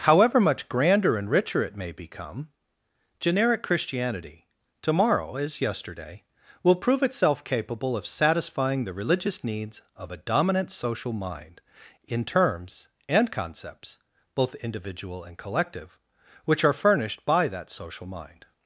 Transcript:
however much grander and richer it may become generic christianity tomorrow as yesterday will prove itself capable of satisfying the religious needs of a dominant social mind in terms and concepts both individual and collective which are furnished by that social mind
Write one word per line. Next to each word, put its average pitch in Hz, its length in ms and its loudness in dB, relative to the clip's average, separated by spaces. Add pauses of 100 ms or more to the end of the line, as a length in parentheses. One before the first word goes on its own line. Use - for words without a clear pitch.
however 214 340 6
much 165 280 2
grander 165 480 4
and 101 140 -4
richer 156 320 0
it 101 160 -4
may 92 140 -6
become 87 580 -10 (680)
generic 220 420 2
christianity 123 840 -4 (340)
tomorrow 156 540 2
as 147 260 -4
yesterday 90 640 -6 (400)
will 180 100 6
prove 262 300 2
itself 180 400 2
capable 123 520 -2
of 101 120 -4
satisfying 135 760 0
the 92 100 -6
religious 170 480 -2
needs 110 400 -6 (120)
of 90 160 -10
a 90 60 -8
dominant 185 540 0
social 117 420 -4
mind 85 480 -8 (460)
in 117 180 -2
terms 101 600 0 (200)
and 220 240 2
concepts - 680 -8 (340)
both 131 220 0
individual 95 680 -8
and 85 140 -16
collective 101 640 -6 (460)
which 156 200 2
are 143 80 6
furnished 156 500 2
by 165 240 4
that 90 220 -6
social 87 380 -10
mind 82 400 -12 (180)